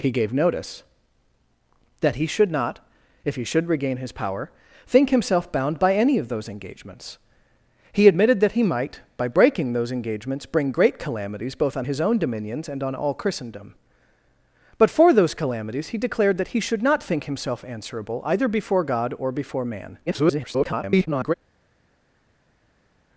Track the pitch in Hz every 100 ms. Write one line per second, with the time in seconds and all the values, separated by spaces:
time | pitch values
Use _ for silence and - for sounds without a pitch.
0 | 139 123 107 131 170 82 - - _ _
1 | _ _ _ _ _ _ _ _ _ _
2 | 151 123 156 - 202 156 120 - _ _
3 | _ _ 147 131 117 156 170 156 135 127
4 | 123 - 101 98 139 _ _ - - 254
5 | 277 254 - 180 - 139 135 151 185 196
6 | 254 254 120 113 107 101 95 - 101 92
7 | - - _ _ _ _ _ _ _ -
8 | 202 170 226 226 202 233 214 123 135 -
9 | _ - 123 165 269 - 131 120 120 127
10 | 113 107 123 139 - 165 139 131 220 -
11 | 151 113 101 104 123 - 143 135 123 139
12 | 175 233 147 110 107 123 156 139 135 135
13 | 143 135 202 - 120 107 107 - _ _
14 | _ _ _ _ _ _ _ _ 214 -
15 | 339 233 165 - 147 117 107 127 156 214
16 | 240 - 202 185 185 233 - 220 247 302
17 | - 160 143 139 143 120 123 113 - 117
18 | 104 120 147 196 262 208 - 190 151 120
19 | 120 - 131 131 135 135 123 107 101 98
20 | - - 156 147 127 131 - 113 - 196
21 | 170 135 123 165 _ _ _ _ _ _
22 | _ _ _ _ _ _ _ _ _ _
23 | _